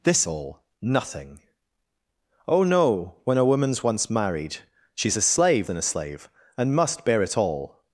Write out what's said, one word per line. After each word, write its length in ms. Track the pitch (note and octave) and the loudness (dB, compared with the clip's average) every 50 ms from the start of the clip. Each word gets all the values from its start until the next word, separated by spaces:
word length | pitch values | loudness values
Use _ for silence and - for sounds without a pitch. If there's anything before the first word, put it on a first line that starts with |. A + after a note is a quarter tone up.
| _ | _
This 220 | F3 F3 - - | 2 2 2 0
all 380 | F2+ D#2+ D2+ C#2+ C#2 D2+ _ _ _ _ _ | -2 -4 -6 -8 -10 -12 _ _ _ _ _
nothing. 600 | - A#2 C3 B2+ - - - D2 C#2 C#2 C#2+ - _ _ _ _ _ _ _ _ _ _ _ _ _ _ _ _ _ _ _ _ _ | -4 0 0 0 -2 -4 -12 -14 -14 -14 -18 -20 _ _ _ _ _ _ _ _ _ _ _ _ _ _ _ _ _ _ _ _ _
Oh 160 | - D#3 F#3 F#3+ | 0 2 2 4
no; 520 | F3+ F3+ F3+ E3 C3 G#2+ F2+ F2 F#2 - _ _ | 4 4 4 4 4 2 0 -4 -8 -14 _ _
when 140 | C3 B2+ | 0 2
a 80 | C3 B2+ | 4 4
woman's 380 | B2+ C3+ C#3 C#3+ C3+ B2+ - - | 4 4 2 2 -2 -2 0 0
once 260 | A#2+ A2 A2 - - | 0 0 0 -2 -2
married 480 | A#2 A2+ G#2 G2 F2 D#2 D2+ D#2 - - - _ _ _ _ _ _ | 0 0 0 0 -2 -4 -6 -8 -12 -14 -16 _ _ _ _ _ _
she's 220 | - - A2 G2 | -4 -2 -2 0
a 40 | G#2+ | 0
slave 480 | - - - - E3+ F3+ D#3 A2 F#2 | 0 0 2 4 4 4 4 2 0
than 120 | - F#2 | -2 -6
a 60 | E2+ | -4
slave 460 | - - - E2+ D2+ D2 D2 D2 - - _ _ _ _ _ | -4 -4 -6 -6 -8 -8 -12 -14 -16 -20 _ _ _ _ _
and 200 | - B2 C3 C#3 | -4 -2 0 2
must 280 | D#3+ E3+ - - - - | 0 0 0 -4 -4 0
bear 180 | B2 A#2 G#2+ | 0 2 2
it 160 | F#2+ F#2 - A#2 | 0 0 0 -2
all! 420 | G#2 F2+ D#2 C#2 C#2 - _ _ _ _ | 0 0 -2 -6 -8 -12 _ _ _ _